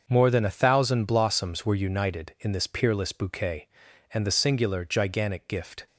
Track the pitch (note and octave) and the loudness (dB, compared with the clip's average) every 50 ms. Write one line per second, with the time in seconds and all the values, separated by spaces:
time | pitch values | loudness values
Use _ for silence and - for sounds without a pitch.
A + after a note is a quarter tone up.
0 | _ _ B2 B2 B2+ B2+ A#2+ A#2+ G#2+ G2 - - - B2+ C3 C#3 C3+ A2+ C3 A#2+ | _ _ 4 4 6 6 4 2 2 0 0 2 4 4 4 4 2 2 0 0
1 | G#2+ G2 A2+ A2+ A2 G#2+ - - - F2+ E2+ - - A2 G#2 G2 G2 F#2+ F#2+ G2 | 0 2 2 2 2 2 0 -2 -4 -4 -6 -4 -2 -2 0 0 0 -2 -2 0
2 | G2+ F#2+ F2 E2+ D#2+ - - _ - G#2+ G2 F#2 - - - - - A#2 G#2+ G2+ | -2 -2 -4 -6 -12 -12 -16 _ -4 -4 -2 -2 -4 -6 -2 0 2 2 2 0
3 | F#2 - - _ G2+ F#2 - - G#2 F2+ E2 D2+ - _ _ _ - - - _ | -2 -6 -4 _ -6 -6 -4 -4 -4 -4 -4 -6 -12 _ _ _ -20 -20 -20 _
4 | _ _ - A2+ G#2 G2+ - - - C#3+ C#3 A2+ A#2 G2+ F#2+ F2+ F2 - - A2+ | _ _ -4 -2 -2 0 0 0 0 0 0 0 0 0 -2 -4 -4 -2 0 0
5 | G#2 G2 F#2 A2 G#2+ G#2 F#2+ F2 _ - G#2+ F2+ E2 - - - - _ _ | 0 0 0 -2 -2 -2 -4 -6 _ -6 -6 -6 -6 -8 -16 -20 -20 _ _